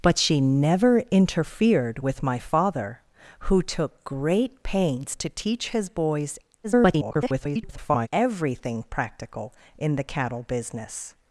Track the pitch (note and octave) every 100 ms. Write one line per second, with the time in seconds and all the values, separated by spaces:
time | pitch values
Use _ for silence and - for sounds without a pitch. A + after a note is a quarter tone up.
0 | F3 E3 - D3+ C3+ C3+ D3 F#3 B3 A#3+
1 | - F#3+ F#3+ - D3+ - A3+ F3+ A#2+ A#2
2 | C3+ - C3+ B2 - D#3+ G3 C#3+ G2+ A#2+
3 | _ _ - - - F#3+ - - D3+ _
4 | - C3+ D3 F#3+ B3 _ - G3 F3 B2+
5 | C#3 - D#3+ - G#3 A#3+ - A#3 G3 -
6 | D#3+ D3+ D3 - _ _ G#3+ A#3+ G#3+ D#3+
7 | - D#3 B3 C3 D3 D3 - - - A#2
8 | A2+ F3 B3 G3 D3+ A#2+ B2 A2+ A2 -
9 | A#2 - - A2 G#2 _ - - D#3 C#3+
10 | C#3 D#3 B2 A#2+ A#2+ B2 A#2 A#2 A2 -
11 | - _ _